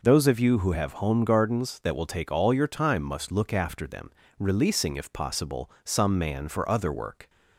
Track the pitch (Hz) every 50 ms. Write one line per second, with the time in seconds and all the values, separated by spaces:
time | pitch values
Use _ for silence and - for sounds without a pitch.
0 | - 117 135 151 139 143 123 110 123 123 123 110 92 95 85 85 76 73 - -
1 | 101 104 110 117 113 107 110 110 110 107 120 120 127 - - - _ 90 71 69
2 | 82 - - 90 78 - 71 78 92 113 131 131 147 147 - - 151 156 127 85
3 | 71 69 71 - - - 90 101 107 - 113 98 87 82 - - 80 67 - 50
4 | 50 85 _ _ _ _ _ _ 101 98 95 104 143 208 208 - - 82 69 69
5 | - - - - 76 67 - - 87 71 69 64 67 _ - _ _ - - -
6 | 104 101 98 90 82 78 71 69 73 76 - 95 80 - 110 113 95 80 71 57
7 | 55 50 - _ - _ _ _ _ _ _